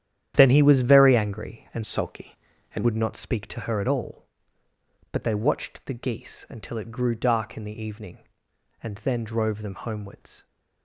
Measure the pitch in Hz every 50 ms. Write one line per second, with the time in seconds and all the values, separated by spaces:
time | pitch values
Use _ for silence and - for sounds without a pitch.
0 | _ _ _ _ _ _ _ - 135 127 131 147 143 143 143 131 123 120 139 139
1 | 139 135 127 110 104 104 98 - 87 82 - - _ _ - 117 107 - - -
2 | 90 - _ - - - _ _ _ _ _ _ _ _ - 110 104 120 107 110
3 | 113 110 - - - - - 107 - - - - - - 113 104 98 120 143 127
4 | 95 - - - _ _ _ _ _ _ _ _ _ _ _ _ _ _ _ _
5 | _ _ - 120 - 120 107 104 110 139 - - - - _ - _ - 127 117
6 | - 131 113 - - - - - - _ 120 117 - - 123 110 95 117 110 127
7 | 123 123 117 117 - 123 117 113 107 - - 113 107 104 107 - 110 110 101 104
8 | 107 90 85 - - _ _ _ _ _ _ _ _ _ _ _ - 113 101 -
9 | - 135 123 120 113 107 113 113 110 110 107 104 107 101 95 - - 120 110 107
10 | 101 101 - _ _ - - - _ _ _ _ _ _ _ _